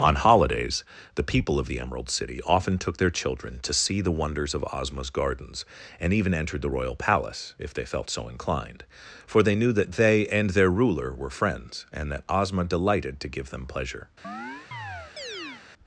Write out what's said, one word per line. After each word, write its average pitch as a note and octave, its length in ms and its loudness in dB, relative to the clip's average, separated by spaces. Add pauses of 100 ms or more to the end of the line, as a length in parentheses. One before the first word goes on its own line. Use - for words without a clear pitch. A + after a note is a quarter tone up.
On D2+ 140 6
holidays C#2+ 680 4 (300)
the C#2 160 -2
people G2 300 2
of C2 100 -4
the B1 140 -4
Emerald B1 280 -8
City - 380 -6
often F#2 320 2
took - 200 -4
their F2+ 120 4
children B1 520 -6
to D2 100 -4
see G2 260 0
the F2+ 140 2
wonders D2+ 420 -2
of C#2 160 -2
Ozma's C2+ 380 -6
gardens, C2 560 -4 (340)
and E2+ 140 2
even G2 200 2
entered D2+ 280 -2
the C#2 100 -2
Royal B1+ 260 -2
Palace, C2 640 -2
if - 140 -10
they B1 140 -6
felt - 240 -4
so A#1 180 -6
inclined, A#1+ 560 -4 (420)
for A2 160 6
they G2+ 120 6
knew A#2+ 180 4
that G2 200 2
they A2 340 6
and G#2 240 2
their F#2+ 180 6
Ruler F2+ 460 2
were C2 160 -6
friends, C2+ 640 -4
and D2 180 -4
that C2+ 160 -6
Ozma F#2+ 360 2
delighted E2+ 560 0
to C2+ 140 -10
give C2+ 140 -8
them C2+ 160 -12
pleasure. C2 460 -8 (1800)